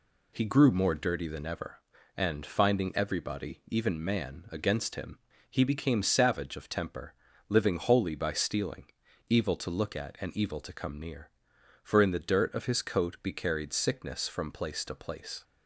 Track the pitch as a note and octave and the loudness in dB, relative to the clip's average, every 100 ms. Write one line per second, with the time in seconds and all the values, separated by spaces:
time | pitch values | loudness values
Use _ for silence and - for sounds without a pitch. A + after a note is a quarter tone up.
0 | _ _ _ - G#2+ C3 C#3+ F#2 F#2 D#2 | _ _ _ -4 2 8 8 8 2 2
1 | F2+ E2+ E2 D2+ D2+ E2+ - - _ _ | -2 -2 -4 -4 -6 -6 -10 -12 _ _
2 | _ - F2+ D2 - - G2+ G2 F#2 - | _ -4 -2 -2 -4 2 4 4 0 -2
3 | G2+ F2+ C#2+ C#2+ D2 C2+ - A2+ A2 D#2+ | -2 -2 -4 -6 -8 -10 -4 -2 0 -2
4 | E2+ G2+ C2+ D2 - D#2 E2+ A2+ - - | -2 -2 -4 -10 -12 -2 0 0 -2 -8
5 | - - _ _ _ C3 C3 C#3 - A2+ | -10 -14 _ _ _ 0 2 2 0 0
6 | F#2+ - B2 G#2+ C#2+ - - - D#2+ C2+ | 2 4 2 2 -8 -12 -6 -4 -4 -8
7 | C2+ _ _ _ _ G#2 G2 E2+ - B2+ | -12 _ _ _ _ 2 4 -2 4 4
8 | F2+ D2+ D#2 - - G#2 F#2 - - _ | 4 -2 -2 -2 -2 -2 -4 -8 -16 _
9 | _ _ _ A#2 G2+ E2+ - F2 G#2 D2+ | _ _ _ 2 4 -2 -2 -2 -2 -4
10 | C#2+ - F2+ - G2+ D2+ - - D#2 D2 | -10 -8 -8 -4 -4 -4 -10 -10 -8 -8
11 | E2 D2 - _ _ _ _ _ - G#2+ | -10 -12 -16 _ _ _ _ _ 4 6
12 | G2 F2 - F#2+ - A2+ - A#2+ - G2 | 6 2 2 2 2 -2 -2 -2 0 0
13 | F2 - F#2+ - F2 D#2 D2+ - - - | 0 -4 -8 -4 -4 -2 -4 -2 -2 -4
14 | C#2+ C#2 - - D#2 - D#2+ - - - | -8 -8 -6 -6 -6 -6 -8 -6 -8 -10
15 | - D#2 - - _ _ | -10 -10 -12 -14 _ _